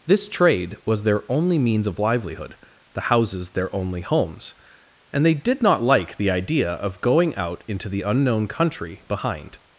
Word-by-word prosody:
This 200 +4 +3
trade 105 - +2
was 110 -2 0
their 105 -1 0
only 170 +6 +2
means 110 -6 +1
of 100 -1 -5
livelihood, 110 -4 -2 0.4
the - - -5
houses 100 -7 0
their 95 0 -3
only 95 -2 -4
homes, - - -2 0.6
and 145 +3 +2
they 165 - +6
did 250 - -1
not 205 - +4
like 135 +3 +3
the 100 -1 0
idea 90 - 0
of 95 +1 -6
going 160 +6 +3
out 85 0 -5
into 100 -1 -5
the 100 0 -4
unknown 110 -1 +1
country 150 - -3
behind. - - -5
110 Hz, 170 wpm, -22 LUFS, 95-150 Hz, 0.6 s, they